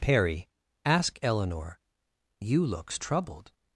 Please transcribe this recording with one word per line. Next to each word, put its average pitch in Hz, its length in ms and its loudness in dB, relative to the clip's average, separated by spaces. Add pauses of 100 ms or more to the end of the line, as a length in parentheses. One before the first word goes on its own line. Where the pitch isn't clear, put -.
Perry, 90 460 2 (360)
ask 170 380 2
Eleanor." 90 580 -2 (600)
You 135 260 2
looks 87 320 -6
troubled." - 540 -6 (240)